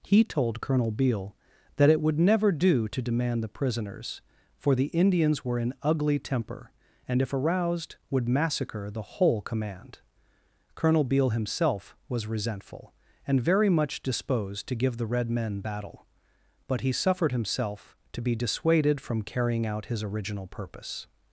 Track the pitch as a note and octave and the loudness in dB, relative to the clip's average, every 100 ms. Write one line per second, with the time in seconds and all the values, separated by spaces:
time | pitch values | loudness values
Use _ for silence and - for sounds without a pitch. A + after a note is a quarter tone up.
0 | - G#3 A3 - A#2 A2 - C3 A#2 A2 | 6 4 4 0 -2 -4 0 0 0 0
1 | C3 G#2+ F#2+ _ _ _ _ - C#3+ D#3 | 0 0 -6 _ _ _ _ 4 6 6
2 | D#3 D3+ F3 G#3+ G#3 D3+ F3+ C3+ A2 - | 2 4 4 4 2 2 2 2 0 -4
3 | A#2+ A#2 B2 A#2 A2 - C3+ A2+ G#2 G2+ | -2 0 0 -2 -4 -2 -2 -2 -6 -10
4 | A2 - _ _ _ _ C#3+ C3 C#3 E3 | -12 -14 _ _ _ _ 0 2 2 2
5 | G3 F3+ D#3 D3+ B2+ A#2+ A#2 - D3+ D#3+ | 4 4 2 2 0 -2 -2 -2 0 2
6 | D3+ C#3+ - B2+ - - - _ _ _ | 2 0 0 -4 -4 -10 -14 _ _ _
7 | - B2 C3 C3+ D3 F#3 E3+ E3+ - - | -2 0 0 0 0 0 0 -2 -6 -18
8 | _ C3+ A#2+ B2+ D3+ - - A2 G2+ G#2+ | _ 0 2 2 0 -2 -6 -6 -6 -8
9 | G2+ - F3+ A2 - A2 G#2+ F#2 - - | -10 2 2 2 -2 -4 -4 -8 -16 -20
10 | _ _ _ _ _ _ _ - D#3+ D#3+ | _ _ _ _ _ _ _ 0 2 4
11 | C3 C3+ C3 A2+ G#2+ - E3 G2+ - - | 4 2 2 0 -2 0 0 0 -8 -20
12 | _ B2 G#2+ A2 G#2+ G2+ - G2+ - _ | _ -4 -2 -4 -4 -6 -10 -16 -16 _
13 | _ _ - C3+ B2 F#3+ G#3+ E3 D3+ - | _ _ 0 0 2 2 4 4 2 -2
14 | C3 - - B2 G2 G2+ - A#2 B2+ A#2+ | -4 -4 -2 -2 -2 -8 -6 -2 -2 -2
15 | A2+ B2 A#2+ A#2 A2 G2+ G#2+ G#2 F2+ - | -2 -2 0 -2 -2 -4 -4 -6 -8 -14
16 | _ _ _ _ _ _ - B2 B2+ B2 | _ _ _ _ _ _ -4 -2 0 0
17 | F#3 F#3 E3 A#2+ A2 - A2 G#2 - _ | 0 2 0 0 -2 -2 -4 -6 -16 _
18 | _ - A#2+ A2+ A#2+ - D#3+ E3 D3 C#3+ | _ -6 -2 -2 -2 -2 2 4 4 0
19 | - A2+ G#2 B2+ A#2+ A#2 A2 G#2+ - A2+ | -2 -4 -2 -2 0 0 -2 -4 -4 -4
20 | G#2+ G#2+ G2 G2+ F#2+ - F#2 - - - | -4 -4 -4 -6 -8 -10 -10 -12 -12 -12
21 | - _ _ | -14 _ _